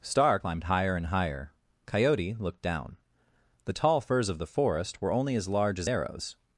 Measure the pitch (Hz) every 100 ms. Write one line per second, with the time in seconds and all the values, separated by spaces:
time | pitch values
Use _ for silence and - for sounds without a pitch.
0 | - - 156 101 95 85 80 92 95 90
1 | 82 95 87 69 69 _ _ _ - 101
2 | 131 147 90 110 92 - 87 80 58 -
3 | _ _ _ _ _ _ - 95 151 156
4 | - 127 101 80 80 - 135 80 87 -
5 | 98 113 139 240 92 101 104 95 87 117
6 | 64 - - - _